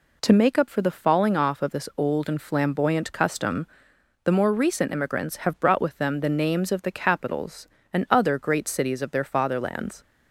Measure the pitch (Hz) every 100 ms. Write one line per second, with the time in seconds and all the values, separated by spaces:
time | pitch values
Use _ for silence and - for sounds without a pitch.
0 | _ _ - 208 240 302 285 - 185 -
1 | 160 165 214 180 143 143 143 143 - -
2 | 147 151 151 151 - 147 143 143 147 160
3 | 160 - 175 - 110 90 165 _ _ _
4 | _ _ - 185 208 214 302 - 262 151
5 | 143 - 156 - 175 160 160 185 165 -
6 | 143 143 151 151 156 170 185 190 185 -
7 | - 175 - 73 - - - _ _ 180
8 | - 254 180 139 - 156 - - 131 127
9 | 135 135 139 135 131 127 120 50 50 -
10 | _ _ _